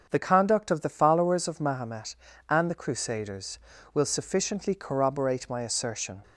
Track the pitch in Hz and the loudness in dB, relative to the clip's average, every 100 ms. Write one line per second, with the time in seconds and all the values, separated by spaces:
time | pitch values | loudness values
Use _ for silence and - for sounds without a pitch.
0 | _ 147 - 185 196 214 - 160 - - | _ -4 4 4 6 2 2 -2 -2 4
1 | 156 165 175 180 175 160 147 131 117 110 | 4 6 4 2 -2 -2 -4 -2 -6 -10
2 | 107 - - - - 156 170 170 - 117 | -12 -16 -20 -20 0 2 2 -2 -4 -4
3 | - 113 104 98 - - - - - 147 | -4 -4 -6 -10 -12 -14 -18 -20 -6 -2
4 | 139 - - 190 - 202 - 190 - 135 | 0 -2 -2 -2 0 -4 -4 -4 -2 2
5 | 135 139 135 127 - 123 117 - 123 107 | 2 2 -2 -2 -4 -6 -4 -4 -4 -6
6 | - 98 - | -10 -12 -18